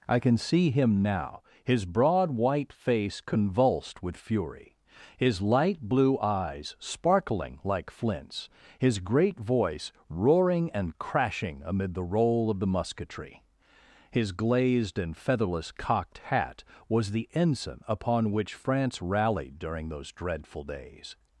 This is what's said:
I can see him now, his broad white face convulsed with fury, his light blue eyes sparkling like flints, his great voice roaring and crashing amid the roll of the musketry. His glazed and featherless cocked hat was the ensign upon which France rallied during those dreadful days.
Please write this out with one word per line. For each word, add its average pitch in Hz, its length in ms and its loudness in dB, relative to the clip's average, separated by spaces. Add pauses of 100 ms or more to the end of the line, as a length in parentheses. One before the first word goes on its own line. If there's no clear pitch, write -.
I 120 120 2
can 120 180 4
see 165 340 2
him 113 300 4
now, 98 400 -2 (220)
his 123 220 0
broad 156 460 2
white 131 420 0
face 107 480 -2
convulsed 104 800 0
with 90 160 -6
fury, - 580 -6 (420)
his 120 240 2
light 139 380 2
blue 135 400 2
eyes 90 600 -4
sparkling 110 840 -2
like 95 280 -2
flints, - 580 -6 (300)
his 127 200 2
great 131 400 0
voice 107 520 -2 (180)
roaring 165 640 2
and 92 260 -4
crashing 101 680 -2
amid 95 280 -2
the 90 100 -4
roll 113 460 2
of 101 100 -2
the 98 80 0
musketry. - 760 -6 (680)
His 110 240 0
glazed 120 680 2
and 82 160 -4
featherless 98 560 -2
cocked - 460 -2
hat 80 460 -4 (260)
was 110 220 2
the 113 220 -4
ensign 135 540 0
upon 113 440 0
which 104 240 -2
France 131 460 -2
rallied 90 560 0
during 80 300 -6
those 73 240 -8
dreadful 80 540 -6
days. 69 500 -12 (240)